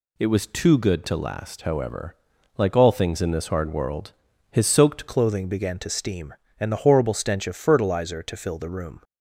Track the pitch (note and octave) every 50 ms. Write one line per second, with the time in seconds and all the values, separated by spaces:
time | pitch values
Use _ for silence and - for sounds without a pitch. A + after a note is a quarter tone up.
0 | _ _ _ _ A2 A2 A2 G#2 - - - - - F3 D#3+ B2+ G#2+ G#2 F2+ D#2+
1 | - - F2 D#2+ C#2+ A1 G1+ - - - - - - F2 D#2+ D2 B1+ A#1+ A#1 G1+
2 | - - _ _ _ _ _ _ _ _ _ - G#2 F#2+ - B2 B2+ A#2+ - -
3 | G2 F2 D#2+ - F2 E2+ E2 D#2+ - - - D#2+ D#2 D#2 D#2+ D2+ C2+ C2 D2 D#2+
4 | G2+ - _ _ _ _ _ _ _ _ - - A2 - - - D3 D3 - -
5 | - - - C3 A#2+ A2+ G#2 G2 F#2+ F2+ G2+ F#2+ G2+ F#2 F2+ F#2 - G2 - -
6 | - A#2 F#2+ F2 D#2+ C#2+ - _ _ _ _ _ G#2+ G#2+ A2 - - C#3+ C#3+ C3+
7 | B2 A2 G#2 - - - G2+ F#2+ - F#2 F2+ - - - D#3 C3 A2 F#2+ F2+ E2+
8 | E2+ E2+ F2 D#2+ E2 - - - - G2 E2 D#2 D#2 E2 F2+ F#2 F2 D#2+ - -
9 | _ _ _ _